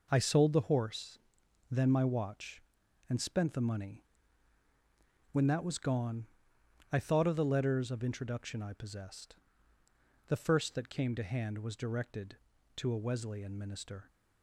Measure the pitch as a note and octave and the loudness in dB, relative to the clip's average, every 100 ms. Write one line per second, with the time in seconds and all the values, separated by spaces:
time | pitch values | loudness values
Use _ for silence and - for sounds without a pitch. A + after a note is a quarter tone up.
0 | _ C3+ - C#3+ D3+ D3+ - C#3+ A2 - | _ 2 4 6 6 4 4 2 2 -8
1 | - - _ _ _ _ _ B2 C3 C3 | -14 -20 _ _ _ _ _ 2 4 6
2 | C3 B2 G2+ G#2+ - - _ _ _ _ | 4 2 -4 -8 -16 -16 _ _ _ _
3 | _ B2 - - E3 - A#2 A2 G2 G#2+ | _ -4 -2 0 0 0 -2 -2 -6 -14
4 | _ _ _ _ _ _ _ _ _ _ | _ _ _ _ _ _ _ _ _ _
5 | _ _ _ C#3 C#3 D#3+ E3+ D3 C#3+ B2+ | _ _ _ 2 4 2 -2 -4 0 0
6 | A#2 A#2 A2 _ _ _ _ _ - C#3 | 0 -6 -10 _ _ _ _ _ -2 -2
7 | - D#3 E3 D#3 D3 C#3 C3+ C3 A#2+ B2 | 2 4 4 2 2 4 4 2 0 -2
8 | B2 - A#2+ A#2+ - A2+ G#2 G2+ G#2 G2+ | -2 -2 -4 -6 -6 -8 -8 -8 -10 -10
9 | F#2+ - - - _ _ _ _ _ _ | -12 -14 -18 -20 _ _ _ _ _ _
10 | _ _ _ C#3 - D#3+ - - - - | _ _ _ -4 2 2 2 -6 -6 -2
11 | B2+ A#2 F#2+ B2+ A2 G#2+ A2+ G#2+ A#2+ A#2+ | -2 -2 -4 -4 -2 -4 -6 -6 -4 -4
12 | A#2+ A2 G2+ A2 _ _ _ - B2+ A#2 | -4 -8 -10 -16 _ _ _ -4 -2 -2
13 | A2+ B2 A2 G#2 G2 G2+ G2+ G2 - G2 | -2 -4 -4 -6 -6 -6 -8 -10 -10 -14
14 | - _ _ _ | -16 _ _ _